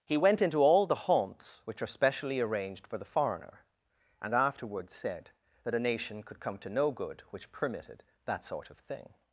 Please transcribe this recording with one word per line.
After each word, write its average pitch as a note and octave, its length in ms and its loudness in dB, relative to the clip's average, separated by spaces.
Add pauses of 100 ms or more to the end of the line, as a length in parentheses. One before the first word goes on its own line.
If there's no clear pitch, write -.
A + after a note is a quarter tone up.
He D3+ 120 2
went G3 240 6
into D#3 200 2
all E3+ 240 8
the D#3+ 100 2
haunts A2+ 680 -2
which - 160 -8
are A2 60 -4
specially C3+ 520 0
arranged G2+ 480 -2
for A2 100 -8
the F#2 80 -8
foreigner, A#2 600 -2 (560)
and G#2+ 120 -2
afterwards A#2+ 600 0
said - 380 -8 (340)
that A#2 100 -2
a A#2 40 2
nation A2+ 440 -2
could - 160 -16
come G2+ 200 -6
to - 100 -12
no C#3 220 0
good D#2+ 400 -8
which - 200 -14
permitted G#2 520 -8 (220)
that G2+ 180 -4
sort - 280 -10
of - 80 -20
thing. - 340 -12 (200)